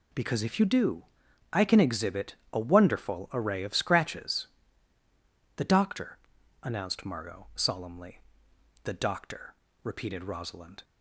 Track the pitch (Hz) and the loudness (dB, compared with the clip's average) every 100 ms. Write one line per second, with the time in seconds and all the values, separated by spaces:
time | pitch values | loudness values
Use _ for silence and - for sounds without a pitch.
0 | _ - 117 113 110 - 208 254 190 85 | _ -6 -2 -2 -2 0 2 4 2 -2
1 | - _ _ _ _ 180 208 220 143 117 | -12 _ _ _ _ 0 6 6 6 2
2 | 104 95 - - _ 113 117 185 190 104 | -2 -4 -6 -12 _ -4 6 8 8 4
3 | - 90 95 127 107 95 98 - - 175 | -2 -6 -6 -4 -2 -4 -2 -4 2 2
4 | 160 180 - - - _ _ _ _ _ | 2 -8 -8 -8 -10 _ _ _ _ _
5 | _ _ _ _ _ - - 190 190 - | _ _ _ _ _ -8 2 4 2 -6
6 | 80 - _ _ _ _ 127 110 92 - | -12 -14 _ _ _ _ -6 -6 -6 -8
7 | 98 85 85 87 98 - - 92 87 87 | -8 -8 -10 -16 -16 -6 -6 -4 -12 -12
8 | 87 - _ _ _ _ _ _ - 92 | -16 -18 _ _ _ _ _ _ -10 -4
9 | 110 95 - - - _ _ _ 117 - | -4 -4 -12 -16 -16 _ _ _ -10 -6
10 | 110 92 92 87 87 87 85 95 _ _ | -8 -6 -8 -8 -10 -12 -18 -20 _ _